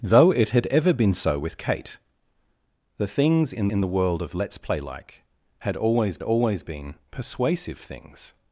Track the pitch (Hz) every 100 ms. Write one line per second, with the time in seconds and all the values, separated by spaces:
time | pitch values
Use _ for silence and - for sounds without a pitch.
0 | 101 113 175 123 - 123 - 147 170 127
1 | 104 92 82 73 76 - - - - -
2 | _ _ _ _ _ _ _ _ _ -
3 | 101 - 147 165 143 - 101 101 95 95
4 | 92 85 85 90 98 - - 85 69 65
5 | - - _ _ _ _ 101 - 113 117
6 | 107 - - 117 117 98 - 76 71 -
7 | _ - 120 - 127 165 - 69 - 64
8 | - - - _ _